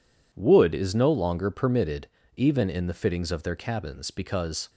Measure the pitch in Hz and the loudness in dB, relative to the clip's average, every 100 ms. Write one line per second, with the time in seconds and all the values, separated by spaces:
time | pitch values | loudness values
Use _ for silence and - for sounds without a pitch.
0 | _ _ _ - 104 190 87 80 95 107 | _ _ _ -4 6 6 6 2 -2 2
1 | 131 139 87 87 101 - 131 123 82 73 | 2 2 0 0 -4 -2 0 2 0 -4
2 | - _ _ - 139 135 95 85 87 85 | -10 _ _ 0 2 2 0 -2 -4 -2
3 | 107 87 82 82 87 85 - 113 76 65 | -2 -2 -4 -4 -6 -6 -6 -6 -8 -12
4 | - - 95 98 82 82 - | -12 -10 -6 -4 -4 -6 -10